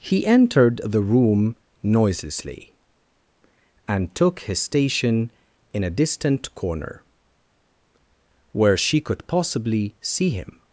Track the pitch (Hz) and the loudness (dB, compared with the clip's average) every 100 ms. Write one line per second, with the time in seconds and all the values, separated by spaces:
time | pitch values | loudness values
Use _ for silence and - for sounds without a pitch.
0 | - 190 208 247 240 143 120 120 - 107 | 0 0 4 4 6 6 4 2 -2 0
1 | 101 120 117 104 107 117 _ _ 101 113 | 2 4 4 4 0 -4 _ _ 0 2
2 | 107 90 78 - 69 - - _ _ _ | 2 0 -8 -10 -12 -14 -20 _ _ _
3 | _ _ _ _ _ _ _ _ - 98 | _ _ _ _ _ _ _ _ -4 -2
4 | 87 - 180 175 - 92 - 143 139 - | -4 0 0 0 -8 -6 -2 -2 0 0
5 | 120 113 113 _ _ _ _ 107 92 92 | 0 0 -2 _ _ _ _ -4 -4 -2
6 | 160 - 147 139 - - 92 80 - - | -2 -2 -2 -2 -4 -8 -6 -6 -8 -14
7 | _ _ _ _ _ _ _ _ _ _ | _ _ _ _ _ _ _ _ _ _
8 | _ _ _ _ _ - 104 95 - 151 | _ _ _ _ _ 2 4 4 2 -2
9 | 151 - - 175 170 127 117 110 104 _ | -2 -8 -2 -2 -2 -4 -2 -2 -4 _
10 | - - 185 101 - _ _ | -10 -4 -2 -4 -10 _ _